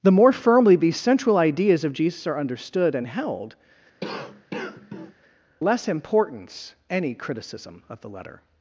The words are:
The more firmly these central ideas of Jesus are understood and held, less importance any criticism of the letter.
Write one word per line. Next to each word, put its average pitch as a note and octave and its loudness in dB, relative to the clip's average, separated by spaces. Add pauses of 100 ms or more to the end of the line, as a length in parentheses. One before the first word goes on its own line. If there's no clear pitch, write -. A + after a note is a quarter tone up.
The F#3+ 6
more G#3+ 8
firmly A#3 6
these E3 0
central A#3+ 2
ideas E3 2
of D3 -2
Jesus D#3+ -4
are D3 -4
understood C#3+ -4
and B2 -6
held, A#2+ -8 (2000)
less A3 -4
importance D#3+ -4 (160)
any F3+ -4
criticism - -12
of A2+ -16
the - -18
letter. F#2+ -18 (180)